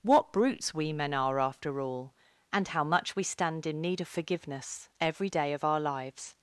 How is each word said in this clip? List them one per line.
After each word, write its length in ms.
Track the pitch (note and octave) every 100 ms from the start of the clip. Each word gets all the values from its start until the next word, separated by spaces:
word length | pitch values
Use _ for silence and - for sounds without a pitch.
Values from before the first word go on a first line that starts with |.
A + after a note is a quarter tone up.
What 300 | G#3 D4 -
brutes 400 | F#3+ B3+ - -
we 200 | D#3+ D#3
men 200 | D3+ D3
are 260 | C#3+ C3+ C3+
after 400 | C3+ B2+ D3+ C#3
all, 360 | C3+ B2+ C3 _ _ _ _
and 160 | G3+ F#3+
how 160 | E3
much 320 | D3 F3 -
we 60 | -
stand 460 | F#3 - E3+ D#3+ D#3
in 140 | D#3
need 200 | F3 F3+
of 60 | E3+
forgiveness 800 | - E3 F3 - C3+ - - - _
every 300 | E3 D#3+ G3
day 240 | E3+ D3
of 140 | D3
our 160 | D3+ D3+
lives! 560 | D3+ C3+ C3 - - -